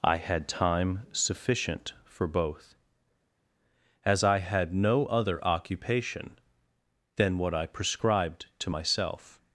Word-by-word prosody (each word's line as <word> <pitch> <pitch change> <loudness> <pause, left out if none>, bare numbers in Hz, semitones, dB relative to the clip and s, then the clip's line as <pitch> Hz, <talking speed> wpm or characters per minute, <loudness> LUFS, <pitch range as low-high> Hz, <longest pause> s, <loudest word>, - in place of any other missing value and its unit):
I 85 - +5
had 80 -2 -3
time 90 +3 0
sufficient - - 0
for - - -4
both, 75 - -3 1.3
as 100 +1 +4
I 100 -1 +6
had 95 -2 -1
no 110 +9 +4
other 105 -10 0
occupation 95 +7 -2 0.8
than 95 -3 +3
what 90 -1 -1
I 80 0 -1
prescribed 90 -4 0
to - - -3
myself. - - -2
95 Hz, 115 wpm, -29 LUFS, 85-100 Hz, 1.3 s, I